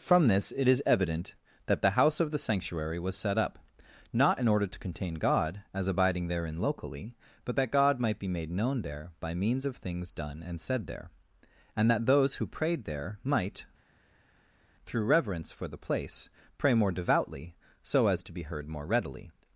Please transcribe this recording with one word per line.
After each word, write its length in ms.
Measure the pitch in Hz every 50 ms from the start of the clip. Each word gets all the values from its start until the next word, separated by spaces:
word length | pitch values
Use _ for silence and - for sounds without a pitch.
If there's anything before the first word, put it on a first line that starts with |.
From 280 | - - 180 180 160 117
this 220 | 95 98 98 - -
it 100 | 139 135
is 140 | 123 131 127 -
evident 520 | - 131 92 92 82 80 82 92 - - _ _ _ _ _ _
that 160 | - 101 - -
the 80 | 98
house 280 | 95 123 135 156 151 -
of 120 | 165 151
the 80 | 151 143
sanctuary 580 | - - 107 95 - - 90 80 78 80 82
was 180 | 87 85 95 95
set 220 | - - 104 98
up, 220 | 110 98 - - - - _ _ - - - - - - -
not 280 | - 113 135 165 190 -
in 80 | 127
order 180 | 113 107 104 101
to 140 | 92 - -
contain 340 | - 95 80 - 98 87 82
God, 480 | 76 104 123 151 117 82 80 92 101 - _ -
as 120 | 98 92
abiding 400 | 95 87 92 92 92 90 87 87
therein 300 | 85 87 85 85 80 78
locally, 580 | 82 98 139 151 - - 71 69 71 85 117 - _ _ - - _ _
but 100 | - 113
that 120 | 135 131 120
God 300 | - 139 139 143 139 123
might 180 | 123 110 104
be 100 | - 101
made 220 | 92 90 85 80 80
known 320 | 87 92 110 127 139 127
there 300 | - 82 73 73 78 87 82 _
by 160 | - 82 85
means 280 | 87 95 110 123 131 135
of 140 | 139 123
things 320 | - - 92 87 87 90 -
done 320 | - - 76 73 73 78
and 180 | 85 87 85 82
said 280 | - - 127 123 92
there; 240 | - 57 50 - - _ - _ _ _ _ - _ _ _ _ _ _
and 140 | 110 110 117
that 160 | 117 110 117
those 340 | 123 139 143 135 139 - -
who 60 | 113
prayed 380 | 92 - - 156 165 175 143 104
there 340 | - 76 73 71 87 101 - -
might, 440 | 131 147 113 90 101 - - - _ _ _ _ _ _ _ _ _ _ _ _ _ _ _ _ _ _ _ _ _ _ _ _
through 180 | - - 117 107
reverence 460 | 107 143 165 139 107 90 82 80 -
for 160 | - - 92
the 100 | 78 85
place, 540 | - - - 156 104 69 - - - - - _ - - _ _
pray 160 | - - 143
more 200 | 123 113 107 98
devoutly, 640 | 87 90 87 104 135 170 - - 78 69 73 87 - _ _ _ _ _
so 240 | _ - - 139 120
as 160 | 104 92 85
to 100 | - -
be 120 | 82 87 78
heard 240 | 71 82 76 73 76
more 180 | 80 73 73
readily. 460 | 82 110 120 95 73 65 57 - - _ _ _ _ _